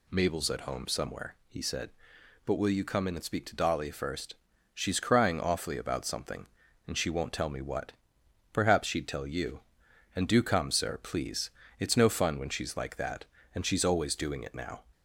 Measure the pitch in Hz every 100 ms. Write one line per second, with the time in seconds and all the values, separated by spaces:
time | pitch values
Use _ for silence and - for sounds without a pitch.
0 | _ 92 90 78 73 - - 65 65 -
1 | 73 - - - _ - - 67 - -
2 | - - - _ - 92 101 98 98 104
3 | 95 85 - 87 - - 82 80 76 -
4 | 71 73 - - _ _ _ - - 92
5 | - 123 107 82 87 87 - 64 - 64
6 | - - - 50 50 _ _ _ - 82
7 | 90 82 80 - 80 67 67 65 - -
8 | _ _ _ _ _ - 107 98 - 85
9 | 73 73 69 82 73 - _ _ _ -
10 | _ - 90 117 - 95 69 - - -
11 | - 90 - - - _ - - 101 -
12 | 113 - 87 69 65 - 67 - 65 -
13 | 62 - - _ _ - - 95 92 87
14 | 73 - 78 69 57 64 58 57 - _